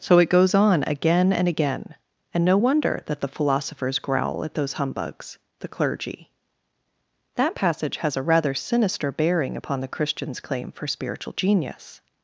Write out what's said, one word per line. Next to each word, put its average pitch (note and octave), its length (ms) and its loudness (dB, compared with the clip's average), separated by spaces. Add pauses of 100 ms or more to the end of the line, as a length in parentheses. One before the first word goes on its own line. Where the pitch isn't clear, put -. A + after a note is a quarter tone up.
So - 160 6
it F3 140 4
goes F3+ 240 6
on G3 320 4
again E3+ 440 2
and F3+ 160 2
again; D3 460 -2 (400)
and E3+ 100 2
no F3+ 140 6
wonder B3+ 520 2
that D3+ 120 -4
the C#3 80 -2
philosophers C#3 720 -2
growl B2+ 460 -2
at D#3 80 -8
those C#3 200 -4
humbugs, - 640 -6 (220)
the - 80 -10
clergy. - 640 -4 (1040)
That D4 220 0
passage D#3+ 420 -2
has D3+ 180 -2
a C3+ 60 -2
rather D#3 320 2
sinister F#3+ 580 0
bearing D#3 460 0
upon C3 240 -4
the C3 80 -4
Christian's - 540 -4
claim B2+ 320 -6
for C#3+ 160 -8
spiritual - 480 -6
genius. - 640 -2 (240)